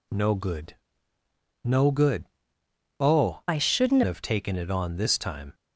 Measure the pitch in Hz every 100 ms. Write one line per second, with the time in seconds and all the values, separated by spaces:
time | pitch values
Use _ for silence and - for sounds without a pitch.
0 | _ 104 107 101 92 80 78 - _ _
1 | _ _ _ _ _ _ 120 131 143 139
2 | 147 98 - _ _ _ _ _ _ _
3 | 139 156 104 - - 156 - - 247 269
4 | 101 82 - 110 - 92 87 95 87 87
5 | 113 - - 73 71 - _